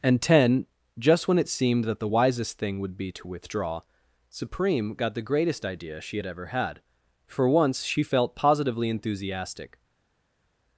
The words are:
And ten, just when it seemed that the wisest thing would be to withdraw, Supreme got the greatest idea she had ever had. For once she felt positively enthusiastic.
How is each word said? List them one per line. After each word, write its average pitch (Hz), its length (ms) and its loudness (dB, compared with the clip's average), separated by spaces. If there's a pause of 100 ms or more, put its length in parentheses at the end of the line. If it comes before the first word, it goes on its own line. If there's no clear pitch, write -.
And 127 180 4
ten, 131 440 6 (320)
just 151 300 4
when 180 120 4
it 151 100 0
seemed 120 360 0
that 110 140 -4
the 107 80 -4
wisest 120 540 0
thing 98 220 -4
would 95 160 -6
be 95 160 -6
to - 160 -14
withdraw, 87 520 -6 (480)
Supreme 123 680 -2
got 113 200 -4
the 120 80 -6
greatest 147 420 -2
idea 82 360 -8
she - 180 -8
had 98 100 -4
ever 87 200 -10
had. 90 340 -6 (460)
For 127 220 0
once 143 360 4
she - 200 -2
felt 123 320 0
positively 139 540 2
enthusiastic. 95 880 -6 (1000)